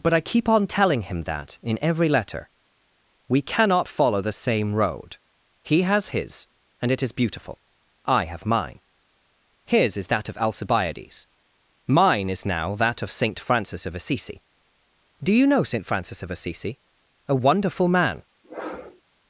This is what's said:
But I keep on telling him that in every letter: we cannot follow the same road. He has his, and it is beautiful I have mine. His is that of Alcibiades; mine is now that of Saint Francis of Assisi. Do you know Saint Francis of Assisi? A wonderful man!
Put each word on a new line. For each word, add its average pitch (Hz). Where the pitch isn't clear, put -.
But 165
I 160
keep -
on 214
telling 175
him 87
that 76
in 113
every 160
letter: -
we 135
cannot 185
follow 110
the 104
same 107
road. 95
He 160
has 196
his, -
and 123
it 127
is 123
beautiful -
I 120
have 85
mine. 104
His 143
is 98
that 110
of -
Alcibiades; 107
mine 131
is 95
now 90
that 113
of 104
Saint 110
Francis 110
of 85
Assisi. -
Do 180
you 254
know 277
Saint 113
Francis -
of 87
Assisi? 92
A 143
wonderful 175
man! 160